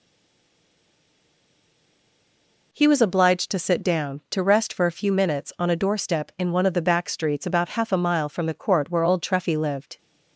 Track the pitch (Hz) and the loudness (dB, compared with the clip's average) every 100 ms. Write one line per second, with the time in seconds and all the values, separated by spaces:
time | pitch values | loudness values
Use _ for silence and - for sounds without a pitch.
0 | _ _ _ _ _ _ _ _ _ _ | _ _ _ _ _ _ _ _ _ _
1 | _ _ _ _ _ _ _ _ _ _ | _ _ _ _ _ _ _ _ _ _
2 | _ _ _ _ _ _ _ - 294 277 | _ _ _ _ _ _ _ 0 2 4
3 | 214 185 180 180 - 185 - 180 175 165 | 2 4 4 2 -2 -6 -2 0 0 -2
4 | 143 139 _ 202 185 214 226 - 175 - | -4 -8 _ -2 2 2 2 -2 -2 0
5 | 202 190 190 143 - - 175 170 196 208 | 0 2 0 -2 -6 -4 -2 0 0 -2
6 | - 160 147 - 180 175 190 170 165 175 | -2 -4 -4 -4 -2 2 2 2 0 0
7 | - - 156 147 180 170 175 - 226 180 | -2 -4 -2 -2 -2 -2 -2 -4 -2 0
8 | 175 170 147 - 160 156 - 175 143 170 | 0 0 -2 -4 -4 -4 0 0 2 0
9 | 165 180 - 185 - 156 156 139 - - | 2 0 0 -2 0 -2 -2 -4 -10 -20
10 | _ _ _ | _ _ _